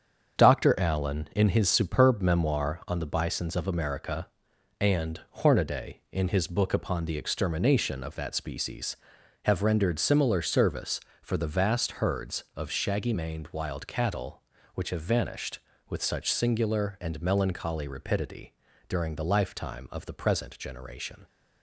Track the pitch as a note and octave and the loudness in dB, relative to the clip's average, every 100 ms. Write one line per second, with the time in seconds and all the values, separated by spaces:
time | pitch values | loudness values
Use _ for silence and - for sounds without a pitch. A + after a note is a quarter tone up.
0 | _ _ _ - A#2 C3 D3 - E2+ D2+ | _ _ _ 6 8 8 4 4 2 2
1 | C#2+ D2+ D#2 - G#2+ A2+ G2+ - G2 - | 0 -2 -4 4 4 4 2 2 2 6
2 | C3 A2 F2+ F2 D#2 D2 D2 E2 - F2 | 6 6 2 4 2 0 -2 -4 -4 -4
3 | D#2 D#2+ E2+ - E2+ F2+ F2 E2+ D2+ C#2 | -2 -2 -2 -2 -2 -2 -2 -2 -2 -4
4 | - D#2 - _ _ _ _ _ G#2 F2+ | -4 -6 -6 _ _ _ _ _ 0 2
5 | D#2+ E2 - - D3+ A#2 D2 C#2 A#1 - | -2 -6 -12 0 4 4 2 -4 -8 -14
6 | _ F#2+ F#2 G2 E2 F2 F#2+ F#2+ - F2 | _ -2 0 0 0 0 0 0 0 -2
7 | D#2+ D2+ - - F#2 D#2+ A2+ C#3 - C2 | -2 -4 -4 -2 0 2 2 2 0 -4
8 | C2+ C#2+ C#2+ - - B1 - A1 - - | -6 -6 -6 -6 -8 -8 -8 -8 -10 -12
9 | - - _ _ - F#2 G#2 G#2+ F#2+ D#2+ | -18 -20 _ _ 0 2 4 4 2 0
10 | - D3 C3+ F#2 - C3+ G#2 C2+ - - | 2 4 4 2 0 2 2 0 -8 -10
11 | - _ - F2+ D#2+ E2+ G2+ A#2+ - - | -10 _ -4 -2 0 2 2 2 -2 -2
12 | G2+ C2 A#1 - - - D2+ - - G2+ | -2 -2 -6 -12 -12 -10 -6 -4 -2 -2
13 | A2+ F2 D#2+ D#2+ D2 D#2 D#2 C#2 - - | -2 -2 -4 -6 -6 -6 -4 -6 -6 -2
14 | A#2+ C2+ B1+ - _ _ _ - - E2+ | -2 -2 -8 -12 _ _ _ -8 -4 -4
15 | E2 A#2 D2+ G#1 - - _ _ _ F2 | 2 2 0 -6 -10 -12 _ _ _ -6
16 | - D#2 - - A#2+ A2+ G#2+ G#2+ G2+ G2+ | -4 -4 -4 0 0 2 0 0 -2 -4
17 | E2+ D2+ E2+ G2 F#2+ F2 E2+ D#2+ C#2+ C2+ | -6 -2 2 2 2 0 -4 -4 -4 -8
18 | - G2 D2 - A1 _ _ _ _ F2+ | -4 -2 -2 -10 -16 _ _ _ _ -2
19 | D#2+ D2+ D#2+ G2+ G2 - C#2 A#1 C2 D#2+ | -2 -2 0 2 0 -4 -8 -8 -10 -10
20 | - - - F#2+ B1+ - - B1+ B1+ B1+ | -10 -4 0 0 -4 -10 -10 -10 -12 -10
21 | - - - _ _ _ | -12 -12 -20 _ _ _